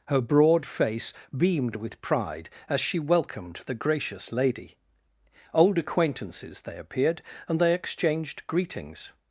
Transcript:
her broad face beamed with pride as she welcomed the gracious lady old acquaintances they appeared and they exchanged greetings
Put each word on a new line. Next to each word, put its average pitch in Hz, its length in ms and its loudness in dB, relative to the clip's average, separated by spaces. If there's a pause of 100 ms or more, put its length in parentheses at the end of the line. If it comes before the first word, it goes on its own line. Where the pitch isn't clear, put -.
her 139 140 4
broad 151 440 6
face 110 480 -2 (220)
beamed 139 400 2
with 110 260 -8
pride 85 480 -2 (200)
as 139 120 0
she - 180 -2
welcomed 143 640 -2
the 131 100 -4
gracious 143 560 -4
lady 123 460 -2 (760)
old 175 240 6
acquaintances 143 840 -2
they 87 160 -10
appeared 131 440 -2 (260)
and 165 120 0
they 170 140 4
exchanged 160 760 -2
greetings 90 640 -6 (200)